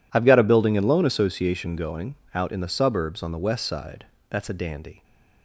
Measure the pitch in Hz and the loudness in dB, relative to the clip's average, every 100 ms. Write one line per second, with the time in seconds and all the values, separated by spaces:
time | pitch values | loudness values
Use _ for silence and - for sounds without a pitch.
0 | _ 117 120 127 107 117 107 104 101 165 | _ 2 6 6 8 6 4 2 2 2
1 | 147 - 98 - 90 92 90 82 80 82 | 0 0 -2 0 -2 -2 -6 -6 -6 -6
2 | 104 143 _ 92 92 98 87 - 135 101 | -10 -12 _ -6 -4 -4 -6 0 0 0
3 | 80 82 85 82 98 117 - 73 - - | -4 -6 -8 -4 -4 -4 -6 -8 -10 -16
4 | - _ _ 104 - 95 85 73 76 - | -20 _ _ -8 -6 -6 -6 -8 -12 -20
5 | _ _ _ _ | _ _ _ _